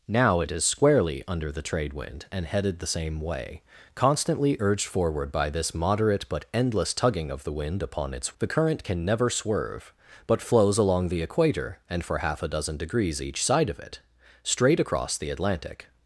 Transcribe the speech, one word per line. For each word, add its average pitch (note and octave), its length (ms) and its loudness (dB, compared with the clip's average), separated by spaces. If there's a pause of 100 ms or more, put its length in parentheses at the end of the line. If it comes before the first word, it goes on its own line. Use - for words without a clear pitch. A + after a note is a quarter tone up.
Now G#2 340 4
it D2+ 100 -2
is E2 140 -2
squarely G2 600 4
under D#2+ 240 -4
the D2 100 -6
trade D2+ 320 -4
wind D2 380 -10
and F#2 160 -4
headed G2 320 0
the F#2 80 -8
same D#2 340 -4
way; D#2 400 -6 (320)
constantly C#3+ 640 2
urged G2+ 280 2
forward D2+ 440 0
by D2+ 200 0
this D#2 240 -4
moderate G2+ 520 2
but - 260 -6
endless A2+ 380 0
tugging F2+ 380 0
of C#2 140 -8
the D2 100 -6
wind D2+ 300 -4
upon C#2 320 -6
its - 220 -8
the - 80 -2
current D#3+ 380 0
can E3 240 -2
never A2+ 240 2
swerve, D#2 640 -4 (320)
but A2+ 160 2
flows G#2 340 6
along F#2 320 4
the E2 140 0
equator, C3 560 0 (100)
and F3 160 -4
for D2 140 -2
half D2+ 240 -2
a D#2+ 60 -4
dozen D2+ 280 -4
degrees D#2+ 460 -2
each C#2 200 -6
side C3+ 280 2
of - 80 -8
it, - 220 -16 (420)
straight D#3 380 4
across C2+ 360 -2
the D2 140 -6
Atlantic. E2+ 560 -4 (180)